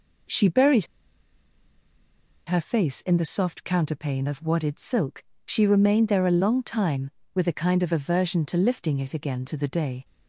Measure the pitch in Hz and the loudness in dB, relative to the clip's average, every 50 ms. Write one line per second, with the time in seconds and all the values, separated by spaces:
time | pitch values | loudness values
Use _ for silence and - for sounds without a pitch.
0 | _ _ _ _ _ - - - 208 185 - 254 262 285 294 226 - - _ _ | _ _ _ _ _ -8 -2 2 2 2 4 4 4 4 4 2 0 -2 _ _
1 | _ _ _ _ _ _ _ _ _ _ _ _ _ _ _ _ _ _ _ _ | _ _ _ _ _ _ _ _ _ _ _ _ _ _ _ _ _ _ _ _
2 | _ _ _ _ _ _ _ _ _ - 175 180 - - - 226 185 139 - - | _ _ _ _ _ _ _ _ _ -2 -2 -2 0 0 0 0 0 0 -2 -4
3 | - - 175 170 165 - - - 185 175 - - _ - 180 180 160 - 151 _ | 0 0 0 2 2 0 0 0 -2 -2 -4 -10 _ -2 0 0 0 -2 -4 _
4 | - 147 135 135 135 143 143 - 160 160 165 165 156 147 147 - - - - 226 | -4 -4 -4 -2 -2 -4 -4 -4 -2 -2 -2 0 -2 -4 -4 -2 -4 -2 0 0
5 | 151 131 _ - _ _ - _ _ - - - 214 202 202 196 202 202 208 220 | -2 -2 _ -14 _ _ -20 _ _ -4 0 2 2 4 4 4 4 4 4 2
6 | 226 208 214 190 185 180 175 175 185 208 240 262 247 - - 226 202 165 143 135 | 2 2 2 2 2 2 2 2 2 2 0 -2 -4 -4 -4 -2 0 0 0 -2
7 | 135 139 _ - - _ _ 185 165 175 - - 160 180 180 185 185 156 170 151 | -4 -8 _ -18 -20 _ _ -2 -2 -2 -2 0 0 0 2 2 0 0 -2 -2
8 | 139 - 175 185 185 170 - 170 156 - - 175 185 233 254 - - 160 143 135 | 0 0 0 0 0 0 0 -2 -2 0 0 0 0 0 -2 -2 -2 -2 -2 -2
9 | 135 131 - 147 - 143 127 127 127 - - 139 147 139 - 170 156 135 127 127 | -4 -4 -6 -6 -4 -4 -4 -4 -6 -6 -4 -4 -4 -2 -2 -2 -2 -2 -4 -8
10 | - _ _ _ _ | -12 _ _ _ _